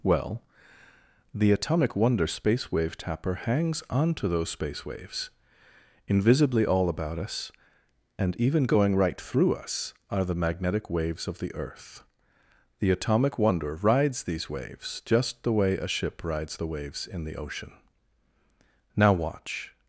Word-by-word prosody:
Well... -, -, +1 dB, 0.9 s
the 105 Hz, 0 st, +4 dB
Atomic 130 Hz, +4 st, +2 dB
Wonder 110 Hz, -4 st, +3 dB
Space 110 Hz, +9 st, 0 dB
Wave 80 Hz, 0 st, -1 dB
Tapper 80 Hz, +3 st, -4 dB
hangs 155 Hz, -, -1 dB
onto 150 Hz, -4 st, +1 dB
those 85 Hz, -2 st, 0 dB
space -, -, -5 dB
waves. -, -, -7 dB, 0.8 s
Invisibly 115 Hz, +4 st, +5 dB
all 95 Hz, -2 st, +3 dB
about 80 Hz, 0 st, -4 dB
us, -, -, -5 dB, 0.7 s
and 90 Hz, -2 st, 0 dB
even 135 Hz, +6 st, +3 dB
going 100 Hz, -4 st, +4 dB
right 95 Hz, -3 st, +2 dB
through -, -, +2 dB
us, -, -, -5 dB, 0.2 s
are 95 Hz, -1 st, 0 dB
the 90 Hz, -1 st, -2 dB
magnetic 90 Hz, +5 st, -1 dB
waves 80 Hz, -1 st, -2 dB
of -, -, -6 dB
the -, -, -5 dB
earth. -, -, -10 dB, 0.8 s
The 95 Hz, -, +3 dB
Atomic 110 Hz, +9 st, +2 dB
Wonder 85 Hz, -10 st, +2 dB
rides 125 Hz, -, +3 dB
these 85 Hz, -1 st, -4 dB
waves -, -, -7 dB
just 120 Hz, +1 st, +1 dB
the 120 Hz, -, +1 dB
way 95 Hz, -3 st, +3 dB
a -, -, -5 dB
ship -, -, -3 dB
rides 80 Hz, -2 st, -4 dB
the 80 Hz, -, -5 dB
waves 75 Hz, -3 st, -6 dB
in 85 Hz, -4 st, -8 dB
the 80 Hz, -, -8 dB
ocean. 75 Hz, -2 st, -8 dB, 1.2 s
Now 105 Hz, -1 st, +8 dB
watch..." 85 Hz, -2 st, -5 dB
95 Hz, 145 wpm, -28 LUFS, 85-120 Hz, 1.2 s, Now